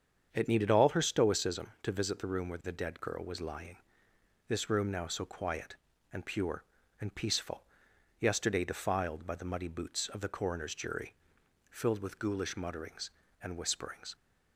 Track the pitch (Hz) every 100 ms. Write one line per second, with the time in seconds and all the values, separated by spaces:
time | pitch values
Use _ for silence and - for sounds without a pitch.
0 | _ _ _ - 107 113 104 107 139 170
1 | - - 110 98 92 87 85 - - 98
2 | 98 98 95 92 90 85 90 87 87 -
3 | - 82 90 82 80 78 82 - _ _
4 | _ _ _ _ _ 107 - 107 101 92
5 | 85 - 90 - 90 80 - - _ _
6 | _ 104 - - 90 76 _ _ _ _
7 | 104 - 110 - - - _ _ _ _
8 | _ _ 110 - 113 95 87 - - 95
9 | 87 78 87 87 90 90 87 85 87 -
10 | - 104 101 - 98 85 76 - - -
11 | - _ _ _ _ _ _ - 120 104
12 | 95 - 107 98 87 - 87 85 78 -
13 | - _ _ _ 92 85 82 - - -
14 | - - _ _ _